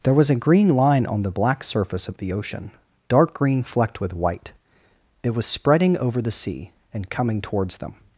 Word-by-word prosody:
There 130 - +3
was 150 -1 +6
a - - +4
green 165 +7 +4
line 135 -1 +4
on 110 -2 -3
the 100 -1 -3
black 130 - -1
surface 95 -3 -2
of - - -10
the 95 -3 -7
ocean, 105 +3 -6 0.4
dark 165 +1 +4
green 135 -2 0
flecked 115 -2 -2
with 95 -2 -5
white; 85 0 -4 0.7
it 120 - +1
was 115 -1 -3
spreading 175 +5 +3
over 125 -3 -2
the 115 -1 -4
sea, - - -1 0.2
and 100 -4 -8
coming 115 -4 -2
towards 95 -3 -4
them. - - -12
120 Hz, 200 wpm, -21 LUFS, 100-140 Hz, 0.7 s, was